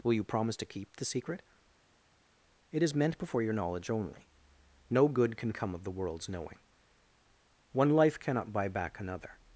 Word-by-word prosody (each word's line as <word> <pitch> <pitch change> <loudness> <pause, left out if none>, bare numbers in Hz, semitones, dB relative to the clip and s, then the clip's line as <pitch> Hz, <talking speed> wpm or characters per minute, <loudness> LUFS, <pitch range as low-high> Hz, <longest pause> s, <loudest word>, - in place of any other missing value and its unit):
Will 120 -1 +5
you 110 -2 +1
promise 110 +2 0
to - - -5
keep 100 +1 -12
the - - -6
secret? - - -3 1.3
It 155 +2 +1
is 155 -3 +4
meant 150 +2 +2
before 170 -10 -1
your 110 -1 +1
knowledge 90 -4 -3
only. 110 -7 -4 0.6
No 130 +4 +8
good 120 -5 +2
can 115 -1 -3
come 95 -3 -4
of 85 - -12
the 95 - -5
world's 90 -2 -5
knowing. 90 -4 -8 1.1
One 135 +3 +5
life 155 0 +7
cannot 115 -6 -2
buy 100 -2 +1
back 90 -2 -4
another. 90 -4 -9
110 Hz, 175 wpm, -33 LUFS, 95-135 Hz, 1.3 s, No